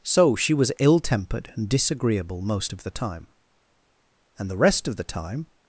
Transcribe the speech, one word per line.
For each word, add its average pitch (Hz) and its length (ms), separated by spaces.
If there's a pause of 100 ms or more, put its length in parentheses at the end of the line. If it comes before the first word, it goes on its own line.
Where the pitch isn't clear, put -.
So 165 320
she - 180
was 139 260
ill 151 200
tempered - 560
and 107 140
disagreeable 110 720
most 98 320
of 92 120
the 107 80
time. 85 360 (1080)
And 98 120
the 95 80
rest 175 300
of 123 80
the 101 80
time? 98 460 (180)